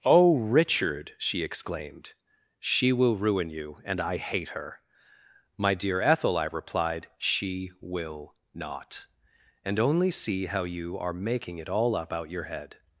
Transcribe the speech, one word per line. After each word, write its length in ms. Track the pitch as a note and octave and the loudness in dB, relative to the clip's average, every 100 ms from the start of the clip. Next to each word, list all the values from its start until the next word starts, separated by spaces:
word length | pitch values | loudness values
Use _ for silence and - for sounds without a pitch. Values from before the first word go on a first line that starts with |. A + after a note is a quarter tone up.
'Oh 320 | B2+ E3 F3+ D3 | 8 8 8 6
Richard!' 760 | A2 C3 E3 - F2 C#2+ - - | 4 4 4 2 0 -2 -8 -6
she 260 | - F2+ | -2 -2
exclaimed, 680 | D#2+ - - D#2+ D2 D2 - - _ _ _ _ | -2 -4 -6 -6 -8 -12 -20 -20 _ _ _ _
'she 320 | - - B2+ | -2 2 2
will 240 | B2 B2 | 4 4
ruin 340 | G#2 G#2 G2 E2 | 4 2 2 0
you, 280 | D#2 D2+ D2 | -6 -8 -10
and 180 | - F2+ | -6 -2
I 160 | E2+ F2 | -2 -4
hate 320 | - G2 D#2+ | -2 -4 -4
her!'" 320 | - D2 - _ _ _ - _ - _ - | -8 -10 -14 _ _ _ -20 _ -20 _ -2
"'My 180 | G2 | 0
dear 260 | F#2 G2 F#2 | 0 0 0
Ethel,' 360 | A#2 D#3+ A2 F2 | 2 4 2 0
I 80 | |
replied, 640 | D#2 D#2+ - F#2 E2 E2 - _ | -2 -4 -2 0 0 -2 -10 _
'she 540 | - - G2 F#2 F#2 - | -4 -2 -4 -6 -8 -12
will 560 | F2 F2+ D#2+ D2+ D2 _ _ | -6 -4 -4 -8 -12 _ _
not. 520 | E2 D2+ C#2+ - - - _ _ _ _ _ | -10 -8 -8 -10 -14 -14 _ _ _ _ _
And 160 | F#2+ G2+ | -4 0
only 300 | B2 E3 F#3 | 2 4 2
see 380 | E3 - F#2+ F2+ | 0 -2 -2 -2
how 160 | F#2+ | -2
you 340 | F2+ F2 E2+ F#2 | -2 -4 -6 -4
are 160 | F2+ | -4
making 460 | F2 G#2 B2 - E2+ | -4 -2 -4 -4 -10
it 100 | D#2 | -4
all 260 | G2+ A#2+ | 0 0
up 160 | F#2+ D#2+ | 0 -2
out 200 | E2+ D#2 | -6 -6
your 140 | F2 | -8
head. 320 | D#2+ D#2 D2 - _ _ | -6 -10 -10 -18 _ _